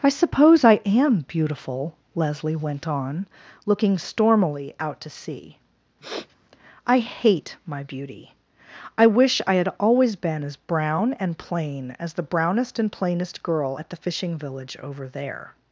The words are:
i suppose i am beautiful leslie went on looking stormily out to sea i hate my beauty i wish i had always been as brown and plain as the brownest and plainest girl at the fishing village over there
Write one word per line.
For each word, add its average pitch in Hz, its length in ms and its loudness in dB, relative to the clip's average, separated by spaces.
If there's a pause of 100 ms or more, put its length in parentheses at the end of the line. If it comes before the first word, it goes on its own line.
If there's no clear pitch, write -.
i 277 60 6
suppose 311 540 6
i 226 200 8
am 214 440 2
beautiful 147 680 -4 (200)
leslie 156 400 -2
went 151 320 -6
on 147 400 -4 (400)
looking 202 320 2
stormily 180 800 0
out 156 220 -6
to 156 100 -14
sea - 480 -12 (1300)
i 254 100 4
hate 220 580 0 (100)
my 143 180 -8
beauty 135 500 -12 (640)
i 226 80 8
wish 240 400 4
i 190 80 2
had 180 140 2 (100)
always 233 380 4
been 156 260 -4
as 143 140 -8
brown 165 640 -2
and 175 180 -4
plain 139 640 -6
as 170 140 -8
the 170 100 -4
brownest 180 560 -2
and 220 100 0
plainest 180 540 -4
girl 147 340 -2
at 156 120 -12
the 170 80 -14
fishing 170 400 -6
village 135 400 -10
over 139 280 -10
there 131 480 -10 (180)